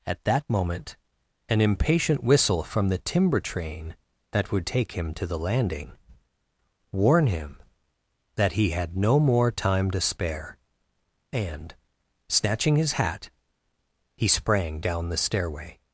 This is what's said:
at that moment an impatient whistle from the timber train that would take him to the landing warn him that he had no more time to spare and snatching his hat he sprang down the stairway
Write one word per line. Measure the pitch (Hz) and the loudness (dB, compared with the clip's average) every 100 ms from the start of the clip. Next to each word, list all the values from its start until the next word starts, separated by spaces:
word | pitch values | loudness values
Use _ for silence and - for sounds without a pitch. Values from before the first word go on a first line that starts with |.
at | - 95 | -6 -4
that | - 139 - | 0 0 0
moment | 107 90 87 - - _ _ _ _ - | 0 0 -4 -10 -20 _ _ _ _ -2
an | 110 | 2
impatient | 107 98 - 165 - 147 | 2 2 2 2 0 -2
whistle | 120 143 - 87 | 4 4 4 0
from | - 113 98 | 0 0 0
the | 92 | 0
timber | - 175 185 123 | -2 0 2 0
train | - 92 80 82 80 - _ _ _ | -2 -8 -8 -8 -12 -14 _ _ _
that | 107 - | -4 0
would | 98 85 | -2 0
take | 127 123 | -2 -2
him | - 82 80 | -4 -6 -4
to | 87 | -4
the | 82 | -4
landing | 85 120 107 76 71 - _ - _ _ _ _ _ _ _ | -2 0 0 -4 -10 -16 _ -20 _ _ _ _ _ _ _
warn | 95 107 170 139 | 2 6 6 4
him | 82 73 73 - _ _ _ _ _ _ - | 0 -6 -14 -20 _ _ _ _ _ _ 0
that | 101 | 0
he | 107 101 | 2 0
had | 80 85 92 | 0 -4 0
no | 101 143 | 2 4
more | 147 120 120 | 4 4 2
time | - 95 95 95 | 0 0 2 2
to | 92 | 0
spare | - - 85 78 78 - _ _ _ _ _ _ _ | -4 -2 -4 -4 -10 -18 _ _ _ _ _ _ _
and | 127 95 76 78 - _ _ _ _ _ | -4 -4 -6 -12 -16 _ _ _ _ _
snatching | - 104 113 156 151 | -2 0 0 2 2
his | 156 | 2
hat | - 90 80 - _ _ _ _ _ _ _ _ _ | 0 -2 -4 -16 _ _ _ _ _ _ _ _ _
he | 113 | 0
sprang | - - 104 82 78 | 0 0 0 0 -4
down | 87 85 85 | -4 -2 -4
the | 85 | -4
stairway | - 104 87 76 80 - _ | -2 -2 -2 -6 -12 -18 _